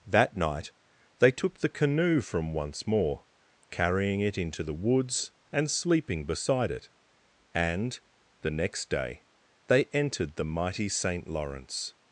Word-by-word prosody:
That - - +5
night - - -2 0.5
they 125 - +9
took 190 +8 -3
the 155 - +1
canoe 155 +2 +3
from 80 -6 -3
once 75 +1 -5
more, 105 -10 +1 0.4
carrying 95 +3 +1
it 100 0 0
into 85 -3 -3
the 80 -1 -5
woods 125 +9 +1 0.2
and 145 0 +1
sleeping 150 - +1
beside - - +1
it, - - -8 0.6
and 85 +9 0 0.4
the 80 - -1
next 80 +2 -2
day - - -3 0.4
they 130 +3 +6
entered 140 - -1
the - - -2
mighty 90 +6 -2
Saint 90 -3 -1
Lawrence. 70 -4 -5
95 Hz, 140 wpm, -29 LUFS, 80-130 Hz, 0.6 s, they